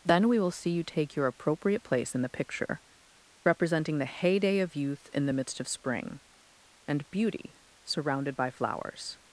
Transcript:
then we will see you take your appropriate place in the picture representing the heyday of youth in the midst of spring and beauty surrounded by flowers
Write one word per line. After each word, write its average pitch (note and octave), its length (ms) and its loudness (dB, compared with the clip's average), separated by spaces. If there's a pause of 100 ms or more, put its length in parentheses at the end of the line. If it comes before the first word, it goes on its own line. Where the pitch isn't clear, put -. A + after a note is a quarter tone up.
then G3 240 6
we A#3+ 120 4
will F3+ 120 2
see - 200 -4
you E3+ 120 0
take - 320 -2
your C#3+ 120 2
appropriate D#3+ 560 0
place A#2+ 320 0
in B2+ 60 2
the B2+ 80 -2
picture - 520 -4 (640)
representing D#3+ 540 2
the C3+ 60 0
heyday F#3+ 540 2
of F#3 160 -2
youth C#3+ 380 -4
in C#3+ 140 2
the C#3 60 2
midst C3+ 280 -2
of C3 100 -6
spring - 520 -4 (640)
and C#3+ 240 -2
beauty - 460 -4 (260)
surrounded C#3 540 -2
by B2+ 140 0
flowers - 680 -6 (140)